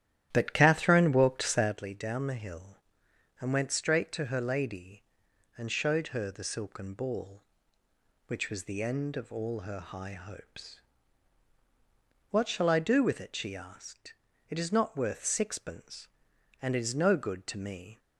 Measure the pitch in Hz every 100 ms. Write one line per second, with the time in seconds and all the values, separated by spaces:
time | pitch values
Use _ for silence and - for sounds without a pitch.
0 | _ _ _ 123 - - 151 156 - 175
1 | 170 131 131 - - - 107 104 101 101
2 | 110 123 139 127 107 82 98 - _ _
3 | _ _ _ _ 127 139 135 - - 160
4 | - - 131 127 120 139 131 95 90 101
5 | _ _ _ _ _ - 113 - 151 156
6 | 151 127 101 98 95 - 101 - 98 98
7 | 131 110 90 98 _ _ _ _ _ _
8 | _ _ _ 117 - 101 - 101 113 139
9 | 143 139 110 113 113 113 95 98 90 95
10 | 95 98 92 98 - - - - _ _
11 | _ _ _ _ _ _ _ _ _ _
12 | _ _ _ 208 233 - 170 160 160 269
13 | 226 - - - 107 95 92 92 - -
14 | - - _ _ _ 160 170 214 214 139
15 | 113 - - - 214 - - 87 - -
16 | - _ _ _ _ _ 131 127 113 131
17 | 180 175 113 92 - 104 101 92 95 110
18 | _